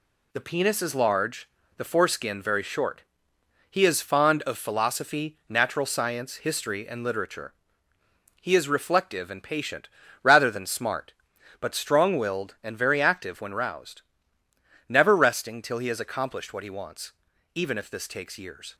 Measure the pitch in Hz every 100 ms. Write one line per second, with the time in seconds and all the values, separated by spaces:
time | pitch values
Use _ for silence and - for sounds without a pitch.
0 | _ _ _ - - 170 196 208 170 135
1 | 113 98 107 - - _ _ - - 165
2 | 175 - 113 101 104 104 - - 117 -
3 | _ _ _ _ _ _ _ 190 190 147
4 | - 143 151 156 - 113 - 107 117 -
5 | 151 151 151 _ _ 113 127 147 135 -
6 | 117 120 127 - 156 151 - 101 - 120
7 | 120 110 92 - 69 _ _ _ _ _
8 | _ _ _ _ - 185 143 143 - 175
9 | - 98 90 95 - 151 - 78 - _
10 | - - 131 147 131 101 92 - 117 85
11 | - _ _ _ - - 117 - - 147
12 | 185 160 104 95 101 _ 110 110 127 143
13 | 147 180 104 85 101 101 120 76 - -
14 | _ _ _ _ _ _ _ _ _ 123
15 | 175 196 127 - - 117 - 120 123 113
16 | - - 131 98 - 101 101 95 85 -
17 | - _ _ _ _ 165 170 110 - 98
18 | - 107 - - 92 78 -